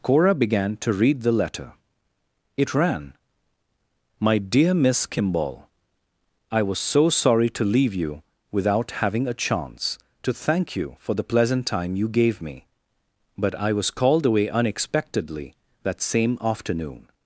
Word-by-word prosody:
Cora 160 +9 +5
began 110 - 0
to 110 +1 -1
read 120 +7 +2
the 120 +1 +2
letter. 115 -2 -2 0.8
It 140 -1 0
ran: 135 - 0 1.1
"MY 110 0 +3
DEAR 135 - +3
MISS 130 -9 +3
KIMBALL: 85 -9 -3 0.8
I 110 -1 +2
was 95 -2 -2
so 155 +3 +3
sorry 115 -5 +4
to 110 -2 -1
leave 130 -3 +3
you 80 -4 -5 0.3
without 105 +3 -1
having 115 +5 0
a 120 0 -4
chance 75 - -3 0.2
to 125 - -1
thank 155 +9 -1
you 65 -3 -6
for - - -4
the - - -5
pleasant 120 +2 +2
time 90 +1 -2
you 105 +3 -1
gave 115 -2 +2
me, 70 -5 -11 0.7
but - - -1
I 105 +1 -1
was 105 -2 0
called 140 +4 +2
away 105 -3 +3
unexpectedly 105 - -2 0.3
that - - -4
same 115 +1 +1
afternoon. 90 - -5
110 Hz, 145 wpm, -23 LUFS, 100-130 Hz, 1.1 s, Cora